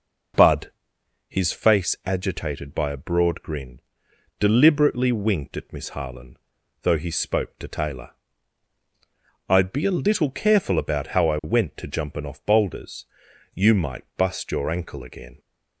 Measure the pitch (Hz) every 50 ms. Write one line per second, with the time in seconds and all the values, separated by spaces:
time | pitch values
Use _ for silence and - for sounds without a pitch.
0 | _ _ _ _ _ _ _ - 92 82 78 71 - - _ _ _ _ _ _
1 | _ _ _ _ _ _ - 95 92 - - - - 110 110 101 87 - - _
2 | _ 95 95 92 - 98 85 - - 76 73 - 76 71 - 80 76 71 71 69
3 | - - 85 87 87 85 80 - - - 78 71 67 64 62 - _ _ _ _
4 | _ _ _ _ _ _ _ _ 104 104 110 120 139 160 151 143 147 143 - 123
5 | 127 127 120 107 98 107 98 78 67 - - 76 - _ - 71 - - - 71
6 | 69 64 62 62 62 64 62 _ _ _ _ _ _ _ _ _ _ 90 85 76
7 | 78 87 - - - _ - 80 65 - _ _ - 73 - - 78 76 69 64
8 | 60 - _ _ _ _ _ _ _ _ _ _ _ _ _ _ _ _ _ _
9 | _ _ _ _ _ _ _ _ _ - 95 95 95 95 - 143 170 196 190 156
10 | 135 196 214 - 160 131 - - - 214 214 202 - - 92 80 73 - 76 71
11 | 67 - - 92 87 80 76 76 - 78 104 120 98 76 _ - - 73 - 82
12 | 76 76 - 78 73 71 69 - _ - 107 110 107 90 - 64 - - - -
13 | - _ _ _ _ _ - _ _ _ _ 85 98 107 110 95 82 67 64 -
14 | _ _ _ - 92 92 - - - - 82 73 69 76 85 87 80 - - 69
15 | 64 64 - 67 62 62 62 64 _ _ _ _ _ _ _ _